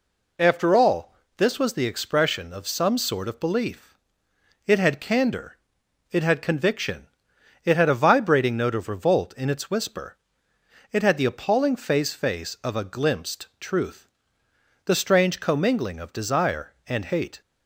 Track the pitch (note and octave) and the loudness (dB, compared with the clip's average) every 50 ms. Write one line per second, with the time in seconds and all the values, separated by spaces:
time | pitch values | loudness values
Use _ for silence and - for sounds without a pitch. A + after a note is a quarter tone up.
0 | _ _ _ _ _ _ _ - E3+ F3 E3+ F3 - E3+ F#3 A#3 B3+ G#3 - E2+ | _ _ _ _ _ _ _ 2 2 2 4 4 2 4 6 6 6 4 2 0
1 | - _ _ _ _ _ _ - F#3 B3 - - C4+ A#3 - D#3+ B2+ A2+ G#2 - | -6 _ _ _ _ _ _ 2 2 2 2 0 -2 -2 0 -2 -2 -2 -2 -6
2 | - _ - D3+ D#3+ D3+ - - E2+ E2+ F2 G2 F#2+ - - - E3+ G3 A#3+ A#3+ | -6 _ 2 2 2 2 0 -6 -8 -12 -12 -10 -8 -8 -2 0 0 0 0 0
3 | - - G#2+ F#2 G2 A2 - _ - E3 F#3+ A#3+ A#3 - - - _ _ _ _ | -2 -4 -4 -4 -6 -6 -6 _ -4 -2 -2 -2 -2 -4 -8 -12 _ _ _ _
4 | _ _ _ _ _ _ _ _ _ _ _ _ _ - G#3 G3+ F#3+ D#3+ C#3 - | _ _ _ _ _ _ _ _ _ _ _ _ _ 2 2 4 4 2 0 0
5 | - - A3 B3+ C4+ A#3+ - D#2+ - - - _ _ _ _ _ _ _ _ _ | -4 0 0 2 2 2 0 -4 -8 -12 -20 _ _ _ _ _ _ _ _ _
6 | _ _ - F3 D#3+ E3 E3 D#3+ - - D#3+ C#3+ C#3 G3+ A3 - - - F2 C#2+ | _ _ -2 0 2 2 0 0 0 -4 -2 0 0 -2 -2 -2 -6 -8 -8 -8
7 | C#2+ _ _ _ _ _ _ _ _ _ _ _ _ E3+ D#3+ D#3+ E3+ D3+ C#3 A#2 | -14 _ _ _ _ _ _ _ _ _ _ _ _ 0 4 4 4 2 4 4
8 | C#3 E3 A3 C#4 A3+ F3 D#3 C3+ B2+ B2 A#2 A#2 A#2+ B2 A2+ A2 G2+ - G#2 F#2 | 6 4 4 4 4 2 2 4 4 2 0 0 0 0 -2 -4 -6 -6 -8 -2
9 | - E3 F#3 C3+ F2 - - - C3 C#3 C#3+ C#3 - - F#3 A3+ - - _ D#2 | 0 2 2 2 0 -4 -8 -6 -4 -4 -4 -6 -6 -6 -4 -4 -4 -6 _ -12
10 | C#2 - - _ _ _ _ _ _ _ _ _ _ _ _ - _ _ - G#3 | -14 -14 -18 _ _ _ _ _ _ _ _ _ _ _ _ -20 _ _ -4 0
11 | G#3 G#3 E3+ C#3+ C3+ A#2+ - - - - G#3 B3+ C#4 C#4+ C4 - - - D3 D3 | 2 2 2 2 0 -2 -2 -4 0 0 2 2 2 0 -2 -2 -2 0 0 0
12 | D3+ - - - - B2+ F#2 E2+ E2 - - _ - B2+ G#2+ A2 G2+ F#2+ - A#2+ | 0 -2 -6 -4 -4 -4 -4 -4 -8 -12 -12 _ -8 -6 -6 -6 -8 -8 -6 -2
13 | C#3 D#3 B2 E2 D#2 - - _ - _ _ _ - - - F3+ A#2 - - - | 0 0 0 -2 -6 -12 -12 _ -14 _ _ _ -10 -4 -2 -2 -2 -4 -8 -18
14 | _ _ _ _ _ _ _ _ _ _ _ _ _ _ _ _ _ - F#3 - | _ _ _ _ _ _ _ _ _ _ _ _ _ _ _ _ _ -2 0 0
15 | - - G3 F3+ F#3 F#3 F3+ - - - D3+ C#3+ E3 A#3+ C4 G#3 C3 G2 F2 E2 | 2 2 4 4 4 2 -2 -4 -2 -2 0 2 2 0 0 0 -2 -6 -6 -8
16 | E2+ - _ A#2 G#2+ G2+ C3 D#3 F3+ C#3+ E2+ D2+ D2 - _ _ _ - B2+ A#2 | -12 -10 _ -8 -4 -2 0 0 0 0 -2 -4 -10 -14 _ _ _ -6 -6 -4
17 | F#2+ - F3+ E3+ A2 - - - _ _ _ _ _ | -4 -2 -4 -4 -4 -6 -10 -20 _ _ _ _ _